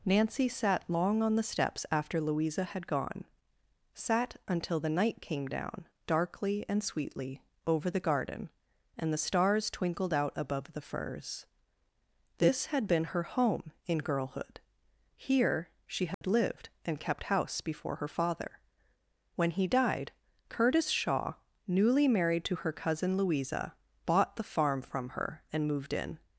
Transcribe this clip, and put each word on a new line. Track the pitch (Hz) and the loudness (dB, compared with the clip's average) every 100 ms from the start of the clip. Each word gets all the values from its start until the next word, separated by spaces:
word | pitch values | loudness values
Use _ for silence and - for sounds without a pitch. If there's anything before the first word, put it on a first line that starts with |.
Nancy | - 202 220 - 254 | 4 4 4 2 -2
sat | - 208 185 - | 0 0 0 0
long | 170 185 220 | 0 2 2
on | 220 | 2
the | 220 | 2
steps | 220 - - - - | 0 0 0 -2 -2
after | 156 - 165 | -2 0 -2
Louisa | 156 151 160 156 | 0 0 0 -2
had | 185 - - | -4 -6 -2
gone | 143 - - - _ _ _ _ _ _ | -2 -2 -8 -12 _ _ _ _ _ _
sat | - - 226 247 - - | -10 -2 -2 -2 -8 -4
until | 175 - 160 | -4 0 -2
the | 156 | 0
night | 160 226 - | 2 0 -2
came | - 143 135 | -6 -4 -4
down, | 135 - - 160 _ - | -4 -6 -8 -16 _ 0
darkly | 160 175 - 202 202 - | 0 0 -2 -2 -2 0
and | 202 | -2
sweetly, | - - 143 - 131 135 _ _ - | -2 -4 -4 -6 -8 -8 _ _ 0
over | 160 175 | 0 0
the | 180 | 0
garden, | 170 143 - - 160 _ _ _ _ - | 0 0 -2 -8 -10 _ _ _ _ -4
and | 160 | -2
the | 156 | 0
stars | - 180 190 214 - | 0 2 4 2 -2
twinkled | - 180 170 185 | -2 -2 0 0
out | 151 147 - | 0 0 -2
above | 147 139 139 | -4 -4 -4
the | 151 | -12
firs. | - - - 139 - - - _ _ _ _ _ _ _ _ _ | -8 -6 -6 -8 -10 -12 -14 _ _ _ _ _ _ _ _ _
This | 254 262 - | 4 4 -2
had | 277 208 | -2 2
been | 165 160 | 0 2
her | 175 | -2
home | 170 - 247 143 151 _ - | -2 2 2 2 -6 _ -2
in | 160 | -2
girlhood. | 143 139 131 139 - - _ _ _ _ _ _ | 0 -2 -2 -6 -10 -12 _ _ _ _ _ _
Here | - 262 180 147 175 _ _ | 0 2 4 0 -4 _ _
she | - 139 | -4 -4
had | 156 185 | -4 0
lived | 233 196 - - _ - | 2 2 -2 -14 _ -6
and | 151 | -4
kept | - 151 | -4 -4
house | - 196 - - | 0 0 0 -4
before | - 151 - 147 | -6 -6 -8 -6
her | 147 | -4
father. | - 170 165 - - _ _ _ _ _ _ _ | -2 -2 -2 -8 -14 _ _ _ _ _ _ _
When | - 170 | 0 0
he | 170 185 | 2 2
died, | 247 247 - 135 _ _ _ _ | 4 4 0 -6 _ _ _ _
Curtis | - 233 320 - | 2 4 4 2
Shaw, | - - 135 - - _ _ - | -2 0 0 0 -8 _ _ 0
newly | 185 220 269 285 | 4 6 6 6
married | 214 170 170 - | 4 4 2 0
to | - | -2
her | 160 | -2
cousin | - 165 160 180 190 | -2 -2 0 0 2
Louisa, | 190 147 131 - - - _ _ - | 2 2 0 -4 -4 -10 _ _ 2
bought | 175 - - | 2 2 -2
the | |
farm | - - 147 135 | -4 0 2 0
from | - 135 127 | -4 -6 -6
her | - - 156 _ | -6 -6 -6 _
and | 156 151 | -2 0
moved | 143 135 | 0 -2
in. | 101 67 165 _ | -4 -4 -8 _